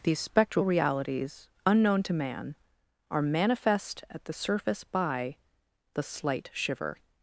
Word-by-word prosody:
These 160 -4 +2
spectral 220 -2 +3
realities, 135 -6 0 0.2
unknown 200 0 +6
to 185 - -2
man, 140 -1 -4 0.6
are 150 - +1
manifest 205 +7 +1
at 160 - -13
the 160 - -6
surface 205 +3 -2
by 140 -8 -2 0.6
the - - -2
slight - - -4
shiver. 75 -1 -3
165 Hz, 125 wpm, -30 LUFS, 140-200 Hz, 0.6 s, unknown